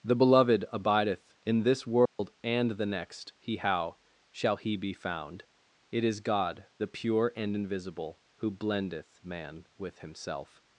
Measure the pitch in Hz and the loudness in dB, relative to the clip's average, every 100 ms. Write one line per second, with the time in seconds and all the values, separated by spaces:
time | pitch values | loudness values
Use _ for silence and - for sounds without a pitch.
0 | 113 120 127 131 120 110 - 110 101 104 | 2 4 8 8 6 4 2 -2 2 2
1 | 104 90 _ _ - 113 110 131 - 117 | 2 -2 _ _ 0 2 2 0 0 4
2 | 123 - 98 _ 117 120 120 104 101 98 | 4 2 -8 _ -2 0 0 0 -2 -4
3 | 85 - - _ - 107 101 90 82 - | -6 -12 -16 _ -8 -2 0 0 -2 -8
4 | _ _ _ - 117 104 113 104 98 90 | _ _ _ -2 0 0 -2 -4 -4 -6
5 | 90 85 76 90 - _ _ _ _ 120 | -6 -6 -8 -14 -18 _ _ _ _ 0
6 | 113 104 107 101 87 78 - _ 107 - | 0 0 -2 0 0 -4 -16 _ -6 -4
7 | 117 110 120 110 104 104 98 98 90 82 | 0 2 2 -2 -4 -4 -4 -6 -6 -8
8 | 78 - _ _ 110 98 107 101 95 82 | -10 -10 _ _ -6 -2 -2 -2 -2 -6
9 | - _ 90 87 76 80 76 _ 92 - | -12 _ -12 -10 -10 -14 -18 _ -12 -10
10 | 80 80 - 73 69 _ _ | -16 -12 -8 -8 -10 _ _